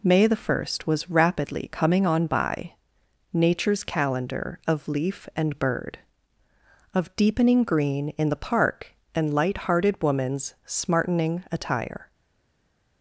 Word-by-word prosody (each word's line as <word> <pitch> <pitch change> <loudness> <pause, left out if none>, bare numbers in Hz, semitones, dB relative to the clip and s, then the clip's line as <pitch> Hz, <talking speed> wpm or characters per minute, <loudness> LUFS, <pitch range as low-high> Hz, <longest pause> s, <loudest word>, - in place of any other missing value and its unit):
May 185 +2 +7
the 225 0 +4
first 215 - -3
was 155 +3 -1
rapidly 165 -2 +2
coming 180 +4 +3
on 160 0 +2
by 160 - -2 0.6
Nature's 175 +4 +2
calendar 130 -4 -3
of 160 -2 0
leaf 155 +6 -3
and 155 -3 -1
bird, 130 -2 -3 1.0
of 185 0 -1
deepening 240 +3 +5
green 145 -6 0
in 155 -1 +1
the 150 - 0
park - - -1 0.2
and 155 -2 0
light 165 +7 +1
hearted 190 +3 +1
woman's 140 -2 -1
smartening 170 -1 0
attire. 165 - -4
165 Hz, 120 wpm, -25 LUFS, 150-185 Hz, 1.0 s, May